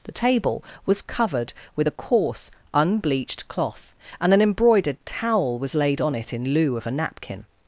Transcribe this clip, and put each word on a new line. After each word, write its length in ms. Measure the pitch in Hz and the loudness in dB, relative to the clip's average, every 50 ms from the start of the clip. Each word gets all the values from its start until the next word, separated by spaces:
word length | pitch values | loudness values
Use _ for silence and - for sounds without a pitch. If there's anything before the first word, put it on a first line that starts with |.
| _ | _
The 80 | - | -10
table 520 | - - 233 247 262 233 - 131 110 - - - - - - | -6 -2 0 2 2 2 2 0 -2 -4 -8 -14 -20 -8 0
was 160 | - 202 - | 0 0 0
covered 520 | - - - - 233 190 156 123 120 - - - - - _ | -2 -8 -2 -2 -2 0 0 -4 -4 -4 -10 -18 -20 -10 _
with 140 | - 151 | -4 -4
a 40 | - | -4
coarse, 600 | - - - - 262 220 175 127 117 - - - - _ _ _ - | -6 -6 -2 2 2 2 2 0 -2 -6 -8 -8 -12 _ _ _ 0
unbleached 760 | 147 156 175 208 220 - 156 139 135 127 - - - - | 2 2 2 0 0 0 0 0 0 -2 -6 -8 -10 -10
cloth 420 | _ - 180 151 110 - - - - _ _ - - - - | _ -4 -4 -4 -4 -4 -10 -20 -20 _ _ -20 -20 -10 -2
and 120 | 170 185 196 | 2 4 6
an 80 | 202 | 6
embroidered 560 | 214 208 196 - 226 240 226 202 - 151 131 _ _ | 4 2 2 4 4 6 6 4 2 0 -6 _ _
towel 540 | - - - 226 233 226 202 156 127 120 120 | -10 -8 -6 -2 0 0 0 0 0 -2 -2
was 160 | 131 131 - | -4 -2 0
laid 260 | 151 143 147 143 135 | 2 2 2 2 0
on 140 | 135 151 139 | 0 -2 -2
it 180 | 117 113 - - | -2 -4 -4 -4
in 200 | 117 123 131 139 | -2 -2 0 2
lieu 240 | 160 165 143 123 | 2 2 2 0
of 100 | 117 - | -2 -4
a 40 | 117 | -4
napkin. 540 | 127 147 160 - - - - - 101 98 101 _ _ _ _ | -4 -2 -4 -4 -6 -12 -12 -10 -10 -12 -12 _ _ _ _